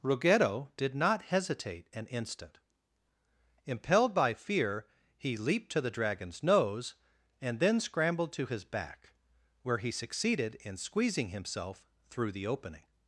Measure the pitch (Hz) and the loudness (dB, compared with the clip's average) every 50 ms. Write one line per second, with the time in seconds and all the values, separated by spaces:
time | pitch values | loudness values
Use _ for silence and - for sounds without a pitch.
0 | - 131 139 123 156 170 190 - 123 104 98 120 139 - _ - 135 135 131 139 | 2 2 0 4 6 6 6 6 6 4 2 -2 -6 -10 _ -4 -4 -2 0 2
1 | 156 190 220 202 - - 185 190 180 - 139 - - 107 87 85 87 _ - 113 | 2 2 2 0 -2 0 0 0 2 0 -6 -4 -4 -8 -8 -10 -12 _ -10 -10
2 | 110 - 123 120 113 113 - - 85 78 _ - _ _ _ _ _ _ _ _ | -8 -4 -4 -4 -4 -4 -8 -12 -14 -18 _ -20 _ _ _ _ _ _ _ _
3 | _ _ _ _ _ _ _ _ _ _ _ _ _ 147 123 107 - - 180 214 | _ _ _ _ _ _ _ _ _ _ _ _ _ -8 -8 -6 0 4 6 6
4 | 247 247 190 196 139 120 107 - - - 208 185 123 101 101 107 - _ _ _ | 6 4 4 4 4 4 2 -2 -4 -2 0 2 2 0 -2 -6 -8 _ _ _
5 | _ _ _ _ - 139 120 107 107 131 196 233 - _ - 156 131 120 107 117 | _ _ _ _ -4 -4 -4 -2 0 0 0 0 -2 _ -2 -2 -2 0 -2 0
6 | 113 104 101 - 95 87 85 - - 165 202 196 127 101 101 117 123 - - _ | -2 -2 -2 -4 -6 -10 -8 -2 2 4 4 4 4 2 -2 -6 -8 -10 -14 _
7 | _ _ _ _ _ _ _ _ 135 123 117 113 160 202 226 233 - - - 165 | _ _ _ _ _ _ _ _ -4 -4 0 2 4 4 4 2 0 -2 0 0
8 | 156 170 170 165 170 165 - - 135 - 123 104 - _ - 104 87 - - _ | 2 2 2 0 -2 -4 -2 -6 -4 -2 -4 -6 -6 _ -6 -6 -6 -6 -12 _
9 | - - _ _ _ _ _ _ _ _ _ _ _ 127 120 110 113 120 110 - | -20 -20 _ _ _ _ _ _ _ _ _ _ _ 0 0 0 0 -4 -4 -4
10 | 117 - - - - 226 240 160 113 110 - - - 104 95 92 - - - 208 | -8 -8 -6 -2 0 0 2 0 -2 -4 -6 -10 -10 -10 -10 -8 -10 -4 0 0
11 | 247 240 180 156 120 92 92 101 92 - - 104 87 92 95 - _ _ _ _ | 0 2 0 0 -2 -2 -4 -8 -8 -6 -6 -6 -6 -6 -10 -14 _ _ _ _
12 | _ _ - - 117 107 92 98 95 107 131 135 - 87 78 - _ _ _ _ | _ _ -4 -2 -2 -2 -2 -4 -2 -4 -4 -4 -6 -12 -12 -12 _ _ _ _
13 | _ | _